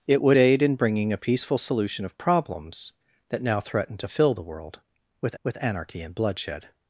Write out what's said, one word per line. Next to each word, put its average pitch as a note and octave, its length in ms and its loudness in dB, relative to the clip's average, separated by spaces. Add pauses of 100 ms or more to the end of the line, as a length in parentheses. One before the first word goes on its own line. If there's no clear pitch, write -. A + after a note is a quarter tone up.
It C#3 140 4
would C#3 160 6
aid C3 260 6
in C#3+ 140 2
bringing G#2+ 360 0
a G2+ 60 -2
peaceful B2 400 0
solution G#2 480 -2
of - 120 -12
problems F#2+ 760 -2 (360)
that A#2 120 -4
now A2 180 0
threaten G2+ 380 -4
to G2 100 -8
fill D3 260 2
the G2+ 80 -6
world D#2+ 380 -12 (420)
with B2 220 -2
with B2 160 -4
anarchy F2+ 420 -6
and E2+ 120 -12
bloodshed. F#2+ 560 -4 (180)